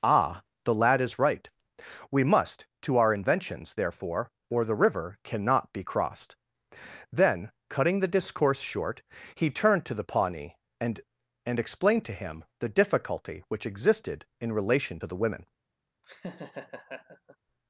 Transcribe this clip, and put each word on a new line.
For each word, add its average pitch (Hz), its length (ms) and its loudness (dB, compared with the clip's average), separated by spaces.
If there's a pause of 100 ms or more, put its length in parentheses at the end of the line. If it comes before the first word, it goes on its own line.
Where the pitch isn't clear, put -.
"Ah, 113 400 2 (220)
the 120 80 2
lad 117 260 4
is 127 200 -4
right. 135 280 0 (600)
We 135 140 2
must 143 420 2 (160)
to 131 160 2
our 110 160 6
inventions, 101 640 -2
therefore, 90 560 -4 (180)
or 117 160 2
the 110 80 0
river 104 500 0
cannot 113 500 0
be 95 100 -8
crossed." - 520 -4 (760)
Then, 117 400 2 (180)
cutting 175 300 2
the 190 80 0
discourse 170 520 0
short, 95 440 -6 (340)
he 156 140 0
turned 208 340 2
to - 80 -6
the 104 100 -4
Pawnee, 87 540 -2 (220)
and 117 220 -2 (440)
and 120 140 -2
explained 208 460 0
to 98 120 -8
him 82 280 -10 (160)
the 120 80 -2
difficulty 123 800 0
which 110 200 -4
existed 101 580 0 (140)
in 117 140 -4
relation 107 460 0
to 85 100 -10
the 90 100 -8
women. 104 300 -2 (2250)